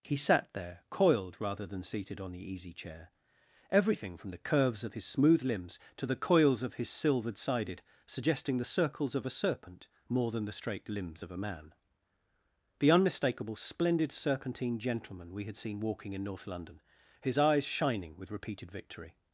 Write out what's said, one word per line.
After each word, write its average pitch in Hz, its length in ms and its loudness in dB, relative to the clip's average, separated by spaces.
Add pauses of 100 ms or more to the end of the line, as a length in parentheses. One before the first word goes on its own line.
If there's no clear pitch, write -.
He 147 120 0
sat - 380 4
there, 87 360 -10
coiled 107 500 4
rather 101 260 -2
than 92 180 -6
seated 101 360 -6
on 95 120 -8
the 90 200 -10
easy 92 220 -8
chair; 82 380 -14 (580)
everything 185 480 2
from 95 140 -8
the 87 60 -8
curves 131 460 2
of 117 100 -6
his 104 120 -6
smooth 147 380 6
limbs 101 360 -2 (180)
to - 80 -2
the 123 100 0
coils 143 480 6
of 120 100 -6
his 120 160 -4
silvered 120 480 0
sided 107 440 -2 (260)
suggesting 135 500 0
the 120 80 0
circles 143 520 0
of 131 100 -2
a 131 60 -2
serpent - 580 -4 (180)
more 120 240 2
than 110 140 -2
the 104 80 -4
straight - 340 -6
limbs 95 380 -6
of 87 80 -10
a 90 60 -6
man 85 360 -6 (1040)
the 143 120 8
unmistakable, 147 640 2
splendid 170 560 0
serpentine - 680 -2
gentleman 104 560 -4
we 101 120 -4
had 104 100 -8
seen 104 240 -6
walking 107 320 -2
in 98 140 -4
North 98 200 -6
London, 85 360 -8 (400)
his 123 160 0
eyes 147 260 4
shining 95 540 -2
with 92 120 -12
repeated 101 400 -8
victory. 85 460 -12 (180)